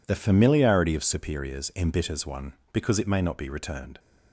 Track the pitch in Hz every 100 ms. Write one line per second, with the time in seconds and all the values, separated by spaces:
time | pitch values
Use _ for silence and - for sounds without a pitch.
0 | - 98 - 95 120 151 127 95 82 78
1 | - 78 - 73 67 67 - - 85 82
2 | - 78 76 67 67 - _ 110 - 104
3 | 104 98 87 - 69 73 - 69 64 -
4 | _ _ _